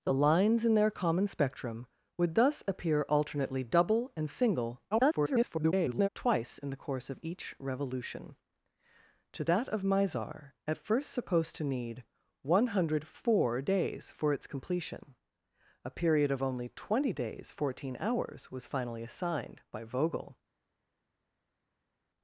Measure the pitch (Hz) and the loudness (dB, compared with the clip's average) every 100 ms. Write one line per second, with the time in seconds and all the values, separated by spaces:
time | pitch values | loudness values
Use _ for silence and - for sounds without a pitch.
0 | - 135 147 165 208 226 226 214 214 - | 2 4 6 6 4 4 4 4 4 2
1 | 175 170 202 - 135 - 123 113 123 _ | 0 2 0 0 -2 0 -8 -8 -12 _
2 | _ - 170 180 262 302 - - 170 151 | _ -2 0 4 4 2 -6 -4 0 2
3 | - 151 151 143 135 135 120 170 175 220 | 4 2 2 -2 0 -2 2 2 4 0
4 | 254 - 156 - 240 143 117 123 _ 220 | -2 -4 -6 0 2 2 -2 -6 _ 2
5 | 269 320 147 254 240 160 156 190 151 120 | 2 2 2 2 0 0 2 2 0 2
6 | 196 - 247 156 113 - 143 135 - 131 | 0 0 0 0 -2 -6 -6 -6 -4 -4
7 | - 127 160 180 - - 135 131 135 127 | -4 -8 -8 -8 -10 -8 -6 -4 -4 -4
8 | - - - - _ _ _ _ _ _ | -6 -10 -12 -16 _ _ _ _ _ _
9 | _ _ _ - 151 180 262 214 196 196 | _ _ _ -4 2 2 2 -2 2 2
10 | 196 120 110 - 143 _ - 156 - 233 | 2 -2 -6 -8 -14 _ -6 -6 0 0
11 | 294 - - 175 156 - 147 127 117 117 | 0 -6 0 0 0 -4 -2 -2 -4 -8
12 | - _ _ _ 135 185 240 202 165 151 | -14 _ _ _ 2 2 4 2 2 0
13 | 143 - - 208 127 120 143 196 135 - | -2 -6 2 4 4 2 0 0 0 -4
14 | - - 151 143 - 135 - 180 - - | -12 -2 0 0 -4 -8 -4 -4 -4 -10
15 | - - _ _ _ _ _ _ 127 - | -14 -20 _ _ _ _ _ _ -10 0
16 | 165 151 143 135 135 127 123 - - 233 | 4 4 4 2 0 -2 -6 -10 -2 0
17 | 294 120 117 - - - 143 127 135 127 | 0 -2 -4 -6 -12 -4 -2 -2 -6 -4
18 | 208 240 - - - 131 - 135 120 117 | -2 -2 -4 -8 -10 -10 -4 -4 -4 -6
19 | 113 - 175 151 - - _ 110 113 127 | -8 -6 -2 -2 -6 -14 _ -10 -4 0
20 | 160 - - - _ _ _ _ _ _ | 0 0 -8 -16 _ _ _ _ _ _
21 | _ _ _ _ _ _ _ _ _ _ | _ _ _ _ _ _ _ _ _ _
22 | _ _ | _ _